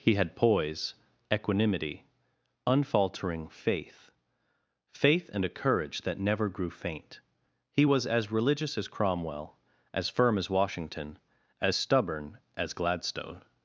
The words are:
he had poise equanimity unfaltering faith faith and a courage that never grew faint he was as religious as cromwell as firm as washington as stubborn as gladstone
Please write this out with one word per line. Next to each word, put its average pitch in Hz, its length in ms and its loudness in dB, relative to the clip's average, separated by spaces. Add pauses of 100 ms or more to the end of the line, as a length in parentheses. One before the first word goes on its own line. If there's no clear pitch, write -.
he 110 140 6
had 95 200 0
poise 85 600 2 (360)
equanimity 101 720 0 (600)
unfaltering 98 840 0
faith - 640 -6 (760)
faith 160 420 2
and 95 140 0
a 90 100 -4
courage 92 460 0
that - 180 -4
never 101 300 0
grew 90 220 -4
faint - 480 -10 (520)
he 143 140 4
was 135 240 2
as 110 240 0
religious 139 460 0
as 101 100 -4
cromwell 82 720 -2 (360)
as 95 140 -4
firm 120 300 2
as 92 120 -4
washington 82 680 -2 (400)
as 95 160 0
stubborn 80 640 -2 (220)
as 82 160 -4
gladstone 87 680 -4 (240)